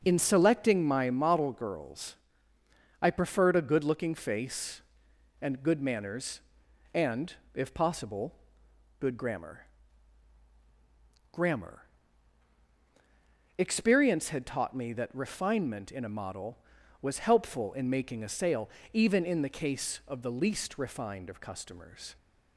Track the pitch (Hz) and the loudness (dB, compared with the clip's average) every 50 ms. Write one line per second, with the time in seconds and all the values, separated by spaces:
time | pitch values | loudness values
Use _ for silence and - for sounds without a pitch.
0 | - 190 180 170 - - 208 180 170 208 240 240 - 226 208 185 165 147 135 135 | 4 4 4 4 4 4 6 8 8 8 6 6 4 4 4 4 4 2 2 2
1 | 127 127 123 131 147 160 175 160 147 139 110 - 120 104 92 78 73 67 73 - | 2 2 0 2 4 4 4 4 4 0 -2 -4 -6 -6 -6 -6 -10 -14 -12 -12
2 | - - - _ _ _ _ _ _ _ _ _ _ _ _ _ _ _ _ _ | -14 -14 -14 _ _ _ _ _ _ _ _ _ _ _ _ _ _ _ _ _
3 | - 175 170 - 180 - - 202 185 180 175 175 151 120 151 160 147 147 156 - | 0 0 2 2 -4 0 4 4 6 6 6 4 4 4 4 4 4 2 0 0
4 | 175 165 160 - - - 107 107 123 131 - - - - - - _ _ _ _ | 0 -4 -4 -4 -2 -2 -2 -2 -2 -6 -6 -8 -8 -8 -10 -14 _ _ _ _
5 | _ _ _ _ _ _ _ _ 147 143 135 131 135 160 165 147 139 135 120 107 | _ _ _ _ _ _ _ _ -4 -4 -4 0 0 0 0 2 0 -2 -2 -2
6 | 101 98 101 127 - - - - _ _ _ _ _ _ - _ _ _ - 170 | -4 -6 -8 -6 -8 -10 -12 -12 _ _ _ _ _ _ -20 _ _ _ 0 0
7 | 165 127 113 123 160 180 - - _ - - - 135 - - - 165 165 165 - | 0 2 0 -2 -6 -8 -10 -20 _ -10 -6 -6 -6 -4 0 0 0 0 0 -4
8 | 139 104 104 98 117 165 - _ - _ _ _ _ _ _ _ _ _ _ _ | -10 -8 -6 -6 -6 -6 -8 _ -20 _ _ _ _ _ _ _ _ _ _ _
9 | 139 135 123 113 131 120 107 87 80 78 78 - - _ _ _ - _ _ _ | -2 -2 -2 -2 -4 -4 -4 -6 -8 -14 -16 -18 -20 _ _ _ -20 _ _ _
10 | _ _ _ _ _ _ _ _ _ _ _ _ _ _ _ _ _ _ _ _ | _ _ _ _ _ _ _ _ _ _ _ _ _ _ _ _ _ _ _ _
11 | _ _ _ _ _ _ - - 175 175 156 113 85 - - - - _ _ _ | _ _ _ _ _ _ -4 -2 0 0 0 -2 -6 -12 -16 -20 -20 _ _ _
12 | _ _ _ _ _ _ _ _ _ _ _ _ _ _ _ _ _ _ _ _ | _ _ _ _ _ _ _ _ _ _ _ _ _ _ _ _ _ _ _ _
13 | _ _ _ _ _ _ _ _ _ _ _ - 180 - - - - 226 240 277 | _ _ _ _ _ _ _ _ _ _ _ -2 -2 -2 -2 0 4 6 8 8
14 | - 254 185 156 - - 160 135 123 - - 143 120 - - 131 120 117 113 117 | 8 6 4 2 0 -2 -4 -6 -6 -4 -2 -2 -2 -2 -2 -6 -6 -6 -4 -4
15 | 117 - - 131 135 - - - 185 196 226 220 180 127 107 101 98 - - 135 | -6 -6 -4 -8 -8 -8 -6 -4 -2 0 0 0 0 -2 -4 -6 -10 -10 -8 -8
16 | 120 107 104 107 98 95 95 98 95 113 120 _ _ _ - - - _ - _ | -6 -6 -6 -6 -6 -6 -8 -8 -10 -10 -12 _ _ _ -20 -20 -20 _ -16 _
17 | - 139 135 - - 220 240 277 - - - 170 110 95 - 135 131 127 131 135 | -4 -4 -4 -2 4 4 4 4 4 0 -6 -4 -4 -4 -4 -4 -2 0 0 -2
18 | 127 - 127 113 110 104 - - 196 175 151 113 110 - - - - - - 220 | -2 -4 -8 -8 -8 -8 -6 -2 0 0 0 -2 -4 -8 -14 -20 -20 -4 2 2
19 | 220 220 190 190 170 175 175 165 143 135 - - 160 143 135 123 - - - - | 4 4 4 2 2 0 0 0 -2 -2 -4 -4 -2 -2 -2 -2 -4 -8 -8 -10
20 | _ - 143 123 117 123 120 127 165 214 208 - - - - - 135 - - - | _ -10 -10 -6 -6 -6 -2 0 0 0 0 -2 -6 -8 -6 -6 -8 -6 -6 -8
21 | 120 104 101 95 92 90 92 - - - 92 - - - 90 87 82 82 110 - | -8 -6 -8 -8 -10 -12 -14 -14 -12 -12 -12 -12 -12 -14 -16 -18 -18 -20 -18 -18
22 | - - - - _ _ _ _ _ _ _ | -18 -18 -18 -20 _ _ _ _ _ _ _